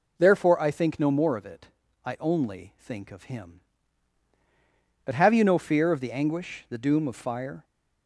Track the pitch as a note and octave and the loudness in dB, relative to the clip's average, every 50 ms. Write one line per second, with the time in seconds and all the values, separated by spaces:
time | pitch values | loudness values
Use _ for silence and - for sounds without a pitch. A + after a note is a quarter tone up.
0 | _ _ _ _ E3+ F#3+ G3+ - - F3+ E3+ - D#3 D3+ D3 - F3 D#3+ - - | _ _ _ _ 6 6 6 6 4 4 4 4 2 -4 -2 0 -2 -2 0 0
1 | D3 C#3+ C#3+ C#3+ D#3 D#3+ B2+ G#2 F#2 G2 F#2+ - - _ _ _ _ _ _ _ | 0 0 2 2 0 0 -2 -4 -8 -14 -20 -20 -20 _ _ _ _ _ _ _
2 | _ B2+ B2 _ D3+ D#3 F3 E3+ C3+ G#2+ F#2+ F#2 F#2 G2+ _ _ _ - B2 G#2 | _ -12 -10 _ -2 -2 0 0 -2 -4 -6 -12 -16 -20 _ _ _ -12 -12 -12
3 | G2+ - G2+ F#2+ - - C3 A#2 F#2+ E2+ F2 F2+ _ _ _ _ _ _ _ _ | -12 -16 -18 -20 -16 -14 -14 -14 -14 -16 -20 -20 _ _ _ _ _ _ _ _
4 | _ _ _ _ _ _ _ _ _ _ _ _ _ _ _ _ _ _ _ _ | _ _ _ _ _ _ _ _ _ _ _ _ _ _ _ _ _ _ _ _
5 | _ - A#2+ C3+ F3 G#3 A#3 A3+ G#3+ G3 F3+ D#3 - - D#3 D3+ D#3+ F3 E3+ C3+ | _ -8 0 4 4 4 6 4 4 4 2 2 0 0 0 0 2 0 0 -2
6 | B2+ A#2+ A2+ C3+ D3 D3+ D#3 E3+ F3+ - - - - _ B2 A2+ A#2 C#3+ D3 D#3 | -4 -8 -4 -2 -2 -2 -2 -4 -10 -12 -16 -18 -14 _ -12 -4 0 0 0 2
7 | D#3+ C3+ A2 - - B2+ A#2 B2 C3 C#3 D#3+ D#3+ _ _ _ _ _ _ _ _ | 0 -2 -8 -8 -8 -8 -8 -6 -8 -10 -12 -16 _ _ _ _ _ _ _ _
8 | _ | _